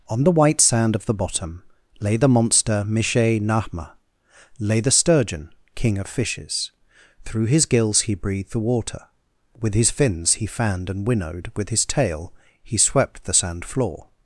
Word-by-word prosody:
On 115 +5 -2
the 185 - +5
white 155 -3 +3
sand 115 -2 +5
of - - -6
the 120 - -1
bottom 90 -3 -6 0.4
Lay 105 +2 -1
the 140 - +3
monster 115 -4 +3
Mishe 115 +1 +1
Nahma, 100 -7 -4 0.7
Lay 110 +1 -1
the 135 +4 -1
sturgeon, 120 - +3 0.2
King 110 -4 -2
of 95 - -8
Fishes; - - -4 0.5
Through 110 0 -4
his 150 +6 +4
gills 110 -5 +3
he 110 -3 -4
breathed 95 -1 -7
the 115 - -4
water, 115 -1 -4 0.5
With 110 -2 -4
his 115 0 +4
fins 85 - +2
he 110 - -7
fanned 95 -3 -4
and 100 +2 -7
winnowed, 100 -3 -4
With 105 -3 -6
his 110 -2 +2
tail - - -3 0.3
he - - -7
swept - - +2
the - - -9
sand 85 -2 +2
floor. - - -6
110 Hz, 170 wpm, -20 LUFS, 95-115 Hz, 0.7 s, the